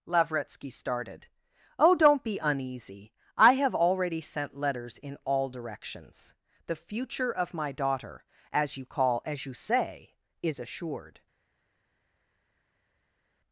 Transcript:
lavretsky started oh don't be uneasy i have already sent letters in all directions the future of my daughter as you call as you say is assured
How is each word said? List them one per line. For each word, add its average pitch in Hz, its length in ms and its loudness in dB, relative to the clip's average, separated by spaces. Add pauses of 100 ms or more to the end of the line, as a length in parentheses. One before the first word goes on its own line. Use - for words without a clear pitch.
lavretsky 156 640 0
started 120 560 -2 (500)
oh 330 180 8
don't 294 280 6
be 208 160 -4
uneasy 131 720 -4 (240)
i 240 160 8
have 262 220 2
already 175 460 2
sent 147 360 -4
letters 131 400 -2
in 139 260 -10
all 135 260 0
directions 117 840 -8 (300)
the 165 100 -4
future 247 580 -6
of 180 200 -4
my 151 180 -4
daughter 135 540 -4 (260)
as 147 260 0
you 131 80 -10
call 127 400 0
as 147 200 -6
you 135 80 -8
say 113 600 0 (260)
is 160 200 -2
assured 113 600 -8 (2250)